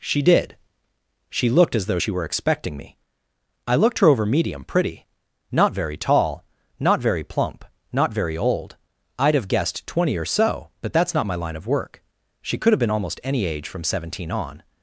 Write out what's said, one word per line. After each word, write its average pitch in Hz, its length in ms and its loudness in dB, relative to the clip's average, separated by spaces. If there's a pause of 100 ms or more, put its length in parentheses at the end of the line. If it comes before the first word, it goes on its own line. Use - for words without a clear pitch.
She 143 200 0
did. 139 340 4 (720)
She - 220 0
looked 156 240 4
as 98 100 0
though 95 140 0
she 92 160 -2
were 87 120 -2
expecting 87 520 -4
me. - 200 -14 (680)
I 123 80 2
looked 214 240 2
her 190 80 6
over 117 180 6
medium 104 380 0
pretty, 120 460 -4 (420)
not 160 220 2
very 80 240 -4
tall, 87 480 0 (340)
not 160 220 0
very 95 240 0
plump, - 400 -4 (260)
not 135 220 -2
very 87 240 -2
old. 87 400 -2 (420)
I'd 151 160 2
have 107 140 0
guessed - 380 -2
twenty 165 300 0
or 82 80 -2
so, - 460 -2 (100)
but - 120 -6
that's 170 220 0
not 123 120 0
my 92 80 -2
line 82 220 -4
of 87 100 -10
work; 127 340 -4 (400)
she - 160 -6
could 220 140 2
have 120 80 2
been 110 160 2
almost 95 300 -2
any 131 200 0
age 76 220 -4
from 82 160 -8
seventeen 82 480 -4
on. 73 320 -6 (200)